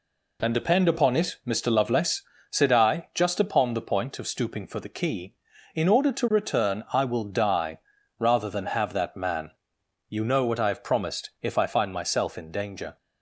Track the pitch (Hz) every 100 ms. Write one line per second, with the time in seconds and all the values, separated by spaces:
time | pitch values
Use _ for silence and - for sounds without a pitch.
0 | _ _ _ _ 120 117 - 180 175 -
1 | 139 127 185 - - 110 120 110 104 127
2 | 175 - _ _ _ - 139 120 110 160
3 | - - 175 - 185 147 123 113 - 101
4 | 135 - 110 - 117 117 95 110 104 -
5 | 175 101 90 _ _ - - - 165 226
6 | 277 269 233 214 214 131 101 101 - 127
7 | 135 120 101 98 107 90 80 80 _ _
8 | _ _ 117 120 104 101 92 113 104 95
9 | 87 98 92 82 78 _ _ _ _ _
10 | _ 107 113 135 123 117 107 95 - 123
11 | 87 - - _ 113 - 98 117 101 92
12 | 87 - 90 - 80 95 101 95 80 -
13 | _ _